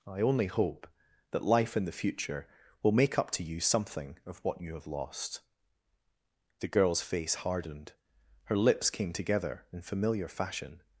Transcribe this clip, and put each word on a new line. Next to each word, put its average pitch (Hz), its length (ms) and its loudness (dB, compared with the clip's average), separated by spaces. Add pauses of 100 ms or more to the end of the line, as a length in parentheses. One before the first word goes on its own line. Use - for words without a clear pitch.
I 98 160 -4
only 120 260 4
hope 92 400 0 (420)
that - 140 -2
life 113 340 4
in 101 80 0
the 85 60 -4
future - 560 -4 (340)
will 107 100 6
make 127 280 4
up - 120 0
to - 120 -4
you 82 160 -6
something 78 680 -2
of - 180 -14
what - 160 -2
you 82 140 -8
have 78 140 -10
lost." - 540 -8 (1160)
The 90 80 -4
girl's 92 340 4
face - 340 -2
hardened. 78 580 -4 (520)
Her 107 120 2
lips 117 320 4
came 90 240 -4
together 87 580 -2
in 90 120 -10
familiar 101 440 0
fashion. 85 540 -8 (180)